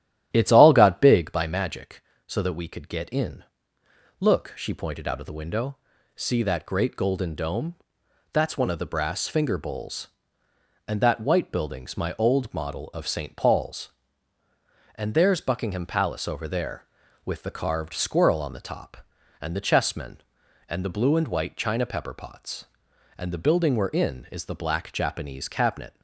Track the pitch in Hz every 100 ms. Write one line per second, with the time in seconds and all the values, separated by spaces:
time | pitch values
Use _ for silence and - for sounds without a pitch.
0 | _ _ _ 113 107 117 156 131 101 87
1 | 139 101 82 85 82 90 92 - - -
2 | _ _ _ - 92 82 82 - 69 82
3 | - 131 95 73 - _ _ _ _ _
4 | _ _ 208 180 - - - - 82 78
5 | 73 65 69 78 80 107 135 139 _ _
6 | _ - - 120 98 85 - 92 123 -
7 | 98 90 90 76 82 98 160 175 _ _
8 | _ _ _ 151 156 - 120 85 85 78
9 | 78 82 - 156 147 87 73 67 52 -
10 | - _ _ _ _ _ _ _ - 107
11 | 120 - 113 185 - 90 76 65 65 -
12 | 85 - 113 139 123 82 71 71 73 85
13 | - - 76 - 127 98 62 - - _
14 | _ _ _ _ _ _ _ _ _ -
15 | 107 123 190 180 - 120 110 92 87 104
16 | 92 58 - 76 78 90 71 - _ _
17 | _ _ - 87 - - 92 80 78 -
18 | - 160 165 80 71 62 - 90 - -
19 | - _ _ _ 80 87 - 147 - -
20 | 60 - _ _ _ _ _ 90 90 101
21 | 123 160 143 82 80 - 113 117 123 80
22 | 69 - - - - - - _ _ _
23 | _ - 90 85 85 175 165 120 98 170
24 | 117 65 - 90 - 80 80 80 - -
25 | 80 - 71 67 - - 120 - 58 _